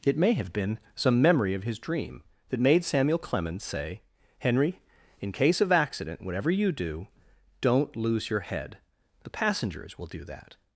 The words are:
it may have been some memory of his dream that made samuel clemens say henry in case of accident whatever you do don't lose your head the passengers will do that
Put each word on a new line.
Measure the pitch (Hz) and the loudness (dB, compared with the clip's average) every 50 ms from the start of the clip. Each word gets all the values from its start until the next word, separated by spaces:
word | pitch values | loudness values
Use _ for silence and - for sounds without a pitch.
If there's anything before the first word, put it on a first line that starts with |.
| - | 2
it | 139 135 | 2 2
may | 147 175 220 240 | 4 2 2 2
have | 147 95 90 | 0 -2 -4
been | - 107 95 101 110 - _ _ _ | -2 -2 -2 -2 -4 -6 _ _ _
some | - - 131 123 120 | 0 2 4 4 6
memory | 131 170 180 139 104 95 95 | 6 6 6 4 2 0 -2
of | 95 95 | -2 -4
his | 117 113 - | -6 -6 -6
dream | - - 165 156 90 - 64 - - - _ _ _ _ | -6 -4 -4 -4 -4 -6 -10 -14 -16 -20 _ _ _ _
that | - 117 | -2 2
made | 123 135 156 180 175 | 4 4 4 4 2
samuel | - - 139 135 147 160 170 | 2 2 2 2 2 0 -2
clemens | - - - 98 82 82 85 98 - | -2 -2 -2 -2 -2 -2 -4 -6 -6
say | - - 78 73 80 92 110 _ _ _ _ _ _ _ _ | -6 -6 -4 -4 -6 -8 -10 _ _ _ _ _ _ _ _
henry | - 127 120 127 143 170 185 _ _ _ _ _ _ _ _ _ | 0 2 2 4 2 0 -2 _ _ _ _ _ _ _ _ _
in | - 101 | -8 -8
case | 92 - 131 151 175 - | 0 2 2 2 4 2
of | 208 180 | 2 4
accident | 185 170 147 - - - 80 78 82 - | 4 2 2 0 -4 -8 -8 -8 -8 -8
whatever | 87 92 87 95 107 156 | -8 -6 -6 -2 0 0
you | 185 196 214 196 | 0 2 0 0
do | 151 - 90 80 78 80 98 - _ _ _ - _ _ _ _ _ _ | 0 -2 -4 -4 -4 -6 -10 -12 _ _ _ -20 _ _ _ _ _ _
don't | - 127 120 135 147 - - | 2 4 4 4 2 0 -2
lose | 117 110 117 113 107 - | -2 0 0 0 0 -2
your | - 107 104 | -2 -4 -4
head | 92 - 98 78 69 - - - _ _ _ _ _ _ _ _ | -2 -4 -6 -6 -6 -8 -14 -18 _ _ _ _ _ _ _ _
the | _ - | _ -14
passengers | - - 214 214 202 - - 98 78 - - - - - | -6 -2 0 0 0 0 -4 -4 -4 -6 -12 -14 -12 -12
will | - | -12
do | 85 - - - | -10 -10 -12 -12
that | - 69 - - - - _ _ _ _ | -12 -14 -16 -16 -20 -20 _ _ _ _